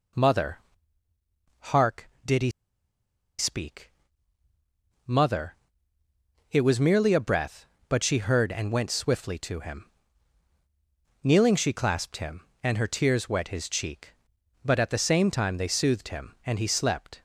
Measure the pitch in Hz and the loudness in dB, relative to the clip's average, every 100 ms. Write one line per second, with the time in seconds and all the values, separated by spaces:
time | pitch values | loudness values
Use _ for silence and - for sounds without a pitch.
0 | _ - 131 127 73 - _ _ _ _ | _ 2 2 2 -2 -8 _ _ _ _
1 | _ _ _ _ _ _ - 143 120 - | _ _ _ _ _ _ 0 2 2 -2
2 | - _ 123 131 127 - _ _ _ _ | -20 _ -2 0 0 -6 _ _ _ _
3 | _ _ _ - - - 76 - - _ | _ _ _ -8 -6 -6 -10 -14 -20 _
4 | _ _ _ _ _ _ _ _ _ _ | _ _ _ _ _ _ _ _ _ _
5 | - 127 147 95 76 _ _ _ _ _ | -2 2 2 0 -6 _ _ _ _ _
6 | _ _ _ _ _ 147 127 120 147 208 | _ _ _ _ _ 2 4 4 4 4
7 | 214 175 110 90 76 - _ _ _ 127 | 4 2 2 -2 -2 -12 _ _ _ -2
8 | - 131 98 127 107 - 104 120 117 - | 0 -2 2 2 2 -2 -2 -2 -2 -4
9 | - 123 - 87 - 85 80 71 - _ | -2 -2 -2 -8 -6 -8 -8 -12 -16 _
10 | _ _ _ _ _ _ _ _ _ _ | _ _ _ _ _ _ _ _ _ _
11 | _ _ 135 170 233 202 147 - 113 85 | _ _ 4 6 6 4 0 -2 -2 -2
12 | - - 76 85 _ _ 127 110 113 - | -6 -10 -10 -10 _ _ -2 -2 -2 0
13 | 139 127 - 98 - 90 - - 82 71 | 0 0 -2 -4 -2 -8 -6 -6 -6 -10
14 | - _ _ _ _ _ - 123 113 120 | -20 _ _ _ _ _ -2 0 0 -2
15 | - 160 196 - 98 92 92 - 143 120 | 2 2 2 0 -2 -2 -2 0 0 0
16 | - 82 71 _ - 110 107 - 131 80 | -4 -12 -12 _ -6 -2 -2 0 -2 -4
17 | _ - | _ -20